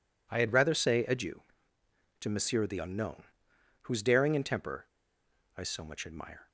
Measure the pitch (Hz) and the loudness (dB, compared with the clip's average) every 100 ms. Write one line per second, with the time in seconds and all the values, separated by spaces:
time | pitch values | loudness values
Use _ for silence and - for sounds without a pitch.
0 | _ _ _ 113 117 123 147 151 135 120 | _ _ _ 0 4 4 4 2 4 2
1 | 117 127 95 - _ _ _ _ _ _ | 2 -2 -2 -8 _ _ _ _ _ _
2 | _ _ 110 104 - 117 101 95 82 98 | _ _ -4 -2 0 0 -2 -4 -6 -4
3 | 101 67 - _ _ _ _ _ - 117 | -6 -8 -20 _ _ _ _ _ -6 -2
4 | 107 123 143 151 135 110 - 69 - _ | 4 6 6 2 0 -4 -4 -10 -12 _
5 | _ _ _ _ _ - 90 - 80 76 | _ _ _ _ _ -10 -8 -8 -10 -10
6 | - 80 69 - - | -10 -10 -12 -16 -20